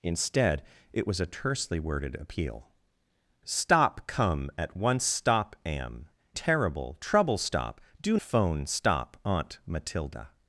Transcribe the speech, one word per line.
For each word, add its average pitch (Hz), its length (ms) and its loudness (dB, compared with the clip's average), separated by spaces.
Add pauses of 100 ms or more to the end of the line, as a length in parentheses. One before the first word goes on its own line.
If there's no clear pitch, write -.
Instead, 87 600 0 (300)
it 107 140 0
was 92 120 -2
a 92 60 2
tersely 123 540 -4
worded 71 360 -2
appeal. 60 520 -6 (760)
STOP - 640 2
COME 73 500 2
AT 82 200 -6
ONCE 123 280 0
STOP - 520 0 (100)
AM 62 400 -6 (240)
TERRIBLE 76 680 -2
TROUBLE 170 380 2
STOP 60 420 -4 (220)
DO 214 200 2
PHONE 82 460 2
STOP - 600 0
AUNT 92 400 0
MATILDA. 73 640 -6 (200)